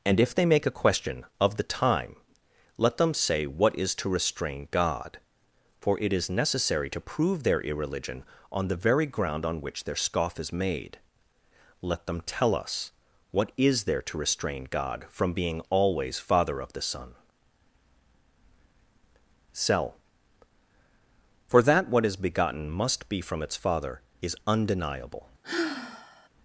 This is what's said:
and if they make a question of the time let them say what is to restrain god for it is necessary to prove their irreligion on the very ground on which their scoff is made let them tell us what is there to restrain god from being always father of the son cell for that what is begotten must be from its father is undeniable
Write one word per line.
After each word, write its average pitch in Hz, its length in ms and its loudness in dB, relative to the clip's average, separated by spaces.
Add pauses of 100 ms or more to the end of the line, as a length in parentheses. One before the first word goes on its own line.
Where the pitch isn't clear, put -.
and 98 140 4
if 123 140 4
they 180 120 4
make 160 200 4
a - 60 2
question 67 540 0 (140)
of 101 180 2
the - 60 0
time 67 520 0 (640)
let 113 200 2
them 165 160 2
say 78 320 0
what 78 300 2
is 92 200 -2
to - 140 -4
restrain 76 640 -2
god 82 480 -2 (600)
for 101 200 0
it 104 120 0
is 92 180 0
necessary 92 600 0
to 85 100 -6
prove 165 440 -2
their 92 180 2
irreligion 69 600 -6 (280)
on 95 160 -2
the 90 80 0
very 123 300 2
ground 82 400 -2
on 80 160 -2
which - 220 -8
their 73 120 -4
scoff - 440 -2
is 78 120 -6
made 85 460 -4 (840)
let 87 240 -2
them 85 200 -4
tell 110 300 2
us - 360 -8 (400)
what 101 260 2
is 131 260 2
there 71 180 0
to - 160 -8
restrain 69 520 -4
god 67 420 -4
from 92 220 0
being 85 360 -2
always 90 480 2
father 85 420 2
of - 140 -10
the 67 80 -8
son 62 280 -8 (2500)
cell - 480 0 (1500)
for 123 140 10
that 151 260 4
what 117 160 4
is 95 100 0
begotten 82 540 0
must 98 400 -4
be 95 120 -2
from 82 200 -6
its - 140 -6
father 76 460 -2 (200)
is - 140 -4 (100)
undeniable 92 840 -2 (1160)